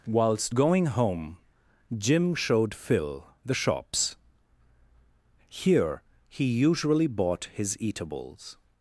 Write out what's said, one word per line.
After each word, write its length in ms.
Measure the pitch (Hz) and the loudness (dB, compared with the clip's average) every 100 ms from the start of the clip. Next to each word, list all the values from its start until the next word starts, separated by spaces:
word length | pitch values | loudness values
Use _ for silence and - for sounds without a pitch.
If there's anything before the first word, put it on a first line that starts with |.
| - | 0
"Whilst 480 | 113 113 110 - | 2 2 2 0
going 320 | 123 147 185 170 | 2 4 4 2
home, 520 | 120 113 87 78 87 _ _ _ _ _ 117 | 2 0 -2 -8 -14 _ _ _ _ _ -4
Jim 380 | 104 160 175 | 2 2 2
showed 400 | 160 - 113 110 | -2 2 2 2
Phil 520 | - - 107 73 69 - _ | -4 0 0 0 -8 -14 _
the 80 | 127 | -6
shops 640 | 131 - 69 - - - - _ _ _ _ _ _ _ _ _ _ _ _ _ - | -2 0 -2 -4 -4 -4 -6 _ _ _ _ _ _ _ _ _ _ _ _ _ -2
here 460 | 185 160 82 67 _ _ _ | 4 4 2 -4 _ _ _
he 160 | - | -4
usually 640 | 131 117 147 170 147 156 160 | -2 2 2 2 2 2 2
bought 420 | 104 90 87 - | 0 0 0 -6
his 240 | - 101 - | -6 -6 -2
eatables. 800 | 110 - 82 69 64 - - - _ _ | -4 -4 -8 -8 -10 -16 -20 -20 _ _